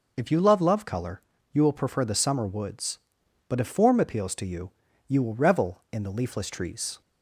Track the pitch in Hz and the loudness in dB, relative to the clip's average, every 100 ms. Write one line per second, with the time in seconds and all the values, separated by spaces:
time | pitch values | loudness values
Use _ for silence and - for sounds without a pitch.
0 | _ - 117 160 202 208 165 208 - 90 | _ -10 0 4 6 6 4 2 -2 -6
1 | 87 85 _ _ _ 147 151 147 135 - | -6 -12 _ _ _ 2 4 2 -4 -2
2 | 117 104 - 139 104 104 101 - - - | -2 0 0 0 -4 -4 -8 -8 -10 -10
3 | _ _ _ _ _ 123 123 - 233 240 | _ _ _ _ _ -4 -2 4 4 4
4 | 175 113 95 - 95 87 90 _ _ _ | 0 -2 -4 -6 -6 -6 -10 _ _ _
5 | _ 135 120 110 156 175 92 87 _ 110 | _ 0 0 2 2 4 -2 -6 _ -6
6 | 98 101 127 120 95 - 87 71 - - | -6 -4 -4 -6 -8 -6 -8 -6 -10 -12
7 | _ _ | _ _